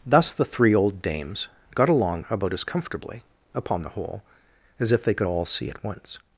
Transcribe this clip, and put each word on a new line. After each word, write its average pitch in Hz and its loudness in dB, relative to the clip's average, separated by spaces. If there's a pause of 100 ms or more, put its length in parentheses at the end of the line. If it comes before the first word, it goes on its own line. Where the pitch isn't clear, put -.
Thus 143 6
the 139 0
three 113 4
old 98 2
dames 78 -6 (280)
got 131 4
along 90 2
about 98 -2
as 90 -4
comfortably, - -8 (300)
upon 95 -4
the 76 -8
whole, - -8 (560)
as 113 0
if 120 0
they 110 0
could 98 -2
all 87 -2
see - -4
at - -12
once. - -10 (180)